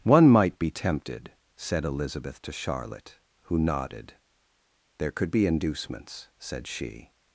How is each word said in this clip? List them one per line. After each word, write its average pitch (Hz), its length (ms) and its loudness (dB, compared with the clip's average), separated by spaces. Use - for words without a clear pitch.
One 151 260 8
might 107 280 6
be 82 140 -2
tempted," 65 640 -6
said 80 260 -4
Elizabeth 69 600 -6
to 73 100 -12
Charlotte, 57 680 -10
who 85 160 -2
nodded." 69 560 -4
There 76 120 -4
could 85 200 -4
be 107 160 2
inducements," - 800 -4
said - 300 -12
she. 58 440 -12